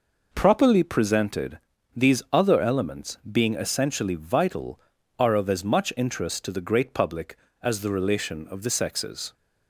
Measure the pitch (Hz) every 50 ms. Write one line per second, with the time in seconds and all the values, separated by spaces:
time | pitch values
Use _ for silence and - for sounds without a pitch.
0 | _ _ _ _ _ _ _ - - 185 214 - 294 254 226 185 165 _ - 131
1 | 110 98 107 107 107 101 - 87 67 62 - - _ _ _ _ _ _ _ 120
2 | 127 131 135 120 - _ - 156 196 196 160 90 - 117 131 139 101 73 69 71
3 | - - - _ _ 110 104 117 117 110 110 - 104 - - - 135 147 - -
4 | 110 95 90 80 78 82 113 143 180 185 - 78 64 62 64 _ _ _ _ _
5 | _ _ _ - 127 117 107 104 98 98 98 90 90 101 131 190 202 - - -
6 | 127 123 - - 92 82 - - - - 92 95 87 - 107 117 123 - _ -
7 | 101 80 82 82 78 - - _ _ _ _ _ - 123 113 101 101 104 98 95
8 | 92 98 104 101 - - 85 78 80 - - 98 101 120 - - 92 78 _ -
9 | - - 53 - - - _ _ _ _ _ _ _